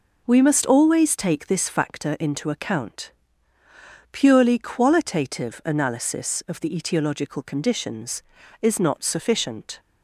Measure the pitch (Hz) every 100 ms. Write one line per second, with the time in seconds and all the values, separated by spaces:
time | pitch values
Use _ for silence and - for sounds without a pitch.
0 | _ _ - 247 269 285 - 269 311 330
1 | 311 - 190 151 - 190 - - - -
2 | 151 151 156 143 151 147 - 170 107 -
3 | - _ _ _ _ _ _ - - -
4 | _ - 277 262 240 240 - - 247 339
5 | - 175 135 - 120 - 160 151 135 117
6 | - - - - - 170 160 170 - 165
7 | 147 143 147 - - 139 233 233 - 113
8 | 117 - _ _ - - 226 214 160 -
9 | - - - 226 - 110 - - _ _